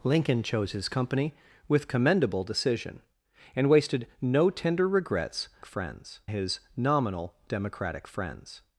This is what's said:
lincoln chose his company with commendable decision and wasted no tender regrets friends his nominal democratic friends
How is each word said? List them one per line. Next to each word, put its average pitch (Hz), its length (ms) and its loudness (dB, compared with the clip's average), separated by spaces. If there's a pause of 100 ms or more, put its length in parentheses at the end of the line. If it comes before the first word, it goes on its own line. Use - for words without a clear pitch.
lincoln 135 400 2
chose - 280 -2
his 98 180 -6
company 135 440 -2 (340)
with 147 200 2
commendable 123 560 2
decision - 580 -2 (540)
and 135 140 2
wasted 147 380 4 (120)
no 139 300 4
tender 180 380 0
regrets 151 640 -2 (160)
friends - 640 -8
his 98 320 -4 (160)
nominal 120 580 0 (140)
democratic 98 580 -4
friends 80 560 -10 (160)